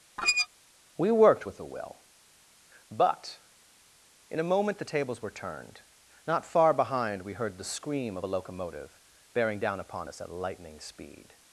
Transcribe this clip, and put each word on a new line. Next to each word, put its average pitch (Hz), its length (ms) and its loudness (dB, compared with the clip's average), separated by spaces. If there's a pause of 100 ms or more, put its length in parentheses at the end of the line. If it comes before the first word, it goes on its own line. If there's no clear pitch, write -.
(960)
We 185 140 2
worked 220 360 8
with 98 160 -10
a 80 60 -10
will. - 340 -12 (920)
But - 480 0 (920)
in 156 100 -2
a 165 40 0
moment 202 340 0
the 160 60 -8
tables 127 380 -4
were 101 100 -8
turned. 69 500 -12 (460)
Not 160 180 -2
far 160 260 6
behind 117 520 0
we 101 100 -8
heard 101 240 -4
the 98 60 -12
scream 131 520 -4
of 98 100 -4
a 101 40 -4
locomotive 90 720 -6 (340)
bearing 110 260 0
down 101 200 -2
upon 87 300 -10
us - 140 -14
at 87 100 -10
lightning 87 480 -8
speed. - 560 -18 (180)